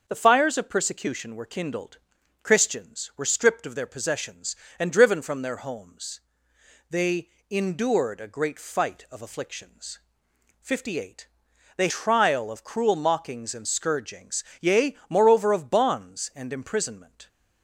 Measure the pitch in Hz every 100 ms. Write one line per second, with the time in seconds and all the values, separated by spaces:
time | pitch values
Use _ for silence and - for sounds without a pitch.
0 | _ 190 226 254 302 - - 196 - -
1 | 151 127 117 113 113 - 165 113 87 -
2 | _ _ _ _ - 214 - 120 90 -
3 | - - 139 - 233 226 147 123 120 135
4 | 160 143 - 87 87 - - - 170 156
5 | 233 175 - 139 127 117 139 117 90 _
6 | - - _ _ _ _ _ _ _ 170
7 | 180 175 165 _ _ 196 190 165 240 208
8 | 123 104 107 135 151 - - - 147 -
9 | - 117 113 - 131 - - _ - -
10 | _ _ _ _ _ _ - 262 240 156
11 | 95 - - _ _ _ _ - 180 -
12 | - 226 196 135 107 110 - 226 233 170
13 | 156 160 156 120 113 120 107 - 165 147
14 | 110 95 95 - - - 170 202 277 -
15 | - 175 220 226 208 202 131 208 254 131
16 | 92 95 - 143 127 135 127 220 127 101
17 | 82 _ - _ _ _